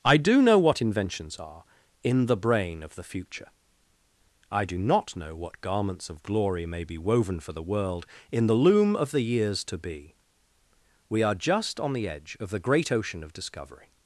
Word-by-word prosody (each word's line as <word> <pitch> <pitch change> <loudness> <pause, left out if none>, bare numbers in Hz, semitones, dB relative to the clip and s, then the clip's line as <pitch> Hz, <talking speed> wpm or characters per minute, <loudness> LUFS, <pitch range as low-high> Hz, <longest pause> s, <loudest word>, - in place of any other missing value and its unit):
I 140 +2 +8
do 220 - +6
know 230 -5 +8
what 155 -8 +5
inventions 100 -8 -3
are 80 +1 -15 0.4
in 125 0 +3
the 125 +1 +3
brain 100 -7 0
of 80 0 -15
the 90 - -13
future; 90 +1 -11 1.0
I 100 0 0
do 90 -1 -7
not 95 - +1
know 80 -3 -11
what 85 +1 -12
garments 95 -1 -4
of 80 -2 -15
glory 100 -5 -1
may 85 0 -8
be 85 0 -11
woven 100 0 0
for 75 - -12
the 80 - -10
world 95 -1 -4 0.2
in 115 -1 +2
the 110 - +4
loom 205 - +6
of 150 -6 -2
the 145 - +1
years 110 -5 -1
to - - -7
be; 80 -3 -12 0.9
we 110 +1 0
are 105 -2 +2
just 190 - -1
on 145 -2 -3
the 110 -6 -3
edge 75 - -11
of 110 -4 -9
the 105 +1 -4
great 145 - +1
ocean 105 -8 -2
of 75 - -16
discovery. - - -13
100 Hz, 195 wpm, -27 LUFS, 85-120 Hz, 1.0 s, I